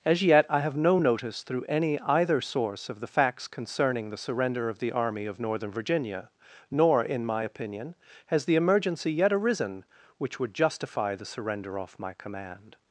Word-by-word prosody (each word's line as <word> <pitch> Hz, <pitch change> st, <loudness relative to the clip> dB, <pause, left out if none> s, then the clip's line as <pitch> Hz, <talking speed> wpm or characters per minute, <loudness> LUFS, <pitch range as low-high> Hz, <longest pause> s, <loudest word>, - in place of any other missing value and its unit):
As 165 Hz, +4 st, +3 dB
yet 150 Hz, -4 st, +8 dB
I 145 Hz, -1 st, +3 dB
have 150 Hz, -1 st, -2 dB
no 170 Hz, +5 st, +5 dB
notice 120 Hz, -, +1 dB
through 125 Hz, -1 st, -5 dB
any 150 Hz, 0 st, +1 dB
either 160 Hz, 0 st, +3 dB
source 100 Hz, -5 st, -3 dB
of -, -, -9 dB
the -, -, -7 dB
facts -, -, +1 dB
concerning 120 Hz, -2 st, -2 dB
the 105 Hz, -, -9 dB
surrender 125 Hz, -1 st, -2 dB
of 110 Hz, -, -7 dB
the 120 Hz, -2 st, -3 dB
Army 115 Hz, -4 st, -2 dB
of 105 Hz, +2 st, -8 dB
Northern 110 Hz, -2 st, -4 dB
Virginia, 115 Hz, -, -3 dB, 0.4 s
nor, 160 Hz, +3 st, +5 dB
in 125 Hz, -4 st, -3 dB
my 110 Hz, 0 st, -2 dB
opinion, 110 Hz, +7 st, -8 dB, 0.3 s
has 155 Hz, -5 st, +1 dB
the 165 Hz, -, +4 dB
emergency 175 Hz, -1 st, +2 dB
yet 190 Hz, +6 st, +3 dB
arisen 200 Hz, -, -1 dB, 0.3 s
which -, -, -5 dB
would -, -, -3 dB
justify 100 Hz, -1 st, -1 dB
the -, -, -13 dB
surrender 100 Hz, -2 st, -6 dB
off 95 Hz, -, -11 dB
my 95 Hz, 0 st, -8 dB
command. 100 Hz, +2 st, -13 dB
120 Hz, 180 wpm, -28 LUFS, 105-160 Hz, 0.4 s, yet